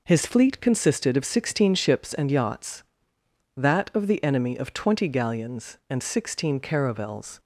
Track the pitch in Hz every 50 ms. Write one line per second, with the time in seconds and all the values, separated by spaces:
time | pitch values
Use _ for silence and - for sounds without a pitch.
0 | _ - 175 151 - - - 240 254 269 - - - 247 233 - - 160 139 -
1 | - 139 123 135 131 - - - - - - - 208 190 190 175 - - 131 -
2 | - - - - 147 139 143 139 120 107 120 - - - - - _ _ _ _
3 | _ _ _ _ _ _ _ _ _ _ _ 135 131 139 156 190 196 - - 220
4 | 202 196 214 - - 147 135 127 123 123 123 - 131 - _ - - 208 214 -
5 | 208 160 127 127 120 117 117 113 113 120 123 113 - - - _ _ _ 135 127
6 | - - - 233 - - - - - 156 139 135 - - 160 147 139 127 113 113
7 | 104 107 107 104 - - - - _